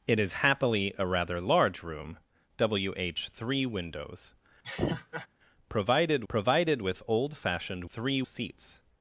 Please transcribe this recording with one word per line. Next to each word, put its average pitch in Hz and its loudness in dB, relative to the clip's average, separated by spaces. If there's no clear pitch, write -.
It 113 6
is 98 2
happily 117 2
a 98 2
rather 87 0
large 113 4
room, 76 -8
w.h. 95 0
three 131 -2
windows, 87 -6
provided 127 2
provided 131 2
with 92 -2
old 127 0
fashioned 90 -4
three 131 -2
seats. - -10